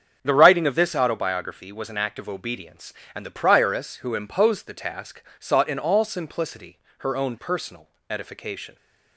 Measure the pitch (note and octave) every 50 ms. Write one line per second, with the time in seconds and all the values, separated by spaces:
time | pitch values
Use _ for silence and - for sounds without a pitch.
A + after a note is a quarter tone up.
0 | _ _ _ _ _ C#3 C#3 C#3 D#3 F3+ F#3 E3+ E3 D3 B2+ D3+ F3 - - D3
1 | B2+ A#2+ A2+ G2 G2+ F#2 F#2 F2+ E2+ F2+ E2+ - F#2 F#2+ G2+ G#2+ A2 G#2+ A2 G#2
2 | G#2 G#2 - - G2+ G#2 G2 F#2+ F#2+ A#2 A#2+ A2 E2+ D#2 - - - - _ -
3 | - - - G2+ G2+ G2+ _ - - F3+ G3+ D3+ A#2 G2+ G2 A#2 D3 - - -
4 | - B2 A#2 G#2+ G#2+ G2+ - - G#3 A#3 G#3+ - - - G2+ - - F2 E2 F#2
5 | - - - - _ - - _ - - D3 C3+ C3 - C#3 C3+ C#3 D#3+ F#3+ G#3+
6 | A3 - - F#3 E3 D3+ - - E3 - - - F#2 F2 - _ _ _ _ _
7 | - C3+ B2 C3+ C#3 C3 A#2+ - - - F3+ E3 - - - E2 D#2 _ _ _
8 | _ _ G#2+ G2+ F#2+ - G#2+ - - G#2+ G2+ F#2 - - - _ _ _ _ _
9 | _ _ _